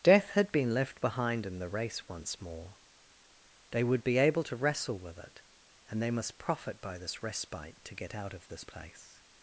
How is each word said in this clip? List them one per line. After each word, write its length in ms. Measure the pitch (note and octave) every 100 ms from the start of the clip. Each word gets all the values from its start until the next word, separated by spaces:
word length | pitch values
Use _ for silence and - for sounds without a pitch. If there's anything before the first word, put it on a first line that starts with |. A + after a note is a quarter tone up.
Death 280 | - G3+ -
had 200 | G3+ G3
been 220 | D3+ B2
left 260 | A#2 C3+ -
behind 460 | B2 A#2+ A#2+ A#2
in 140 | G2+ F2+
the 100 | F2+
race 400 | G#2 A2+ - -
once 320 | F2 D#2+ -
more; 360 | F2+ E2 F2+ G2+ - - - - - - - - -
they 140 | A#2+
would 200 | B2 B2+
be 140 | B2+ B2
able 260 | D3 D#3
to 120 | D#3
wrestle 420 | A#2+ C#3+ C#3+ - G2+
with 200 | F2+ E2+
it, 240 | - - - - - - -
and 120 | A2
they 80 | A#2
must 260 | A#2 - -
profit 440 | - D#3 - -
by 160 | G2+ F2+
this 240 | F2 -
respite 540 | A2 - - F2+ D#2 -
to 80 | -
get 220 | F#2+ F2+
out 180 | G#2+ G2
of 140 | F#2 -
this 160 | E2
place. 600 | - - D#2+ - - - - -